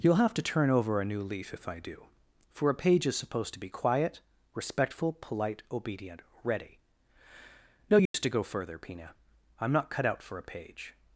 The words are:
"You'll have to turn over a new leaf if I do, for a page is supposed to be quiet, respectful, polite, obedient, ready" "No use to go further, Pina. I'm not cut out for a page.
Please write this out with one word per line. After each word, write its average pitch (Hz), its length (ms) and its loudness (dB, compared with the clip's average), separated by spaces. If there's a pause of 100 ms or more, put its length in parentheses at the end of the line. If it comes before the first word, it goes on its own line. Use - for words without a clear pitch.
"You'll 170 220 6
have 220 80 0
to - 80 -2
turn 143 300 2
over 110 280 4
a 98 60 0
new 104 160 -4
leaf 98 320 -8
if - 140 -12
I 85 120 -8
do, 82 280 -14 (420)
for 147 220 0
a 139 40 0
page 180 300 4
is 139 100 0
supposed - 380 -4
to 95 60 -14
be 95 100 -8
quiet, 131 540 0 (340)
respectful, 143 580 -2
polite, 107 600 -6
obedient, 98 500 -8 (220)
ready" 110 340 -4 (1120)
"No 214 60 8
use 202 260 4
to 139 80 0
go 113 140 0
further, 85 340 -8
Pina. 82 380 -16 (440)
I'm 120 140 -2
not 147 160 0
cut 135 160 -4
out 107 160 -2
for - 160 -12
a 85 120 -14
page. - 440 -14 (240)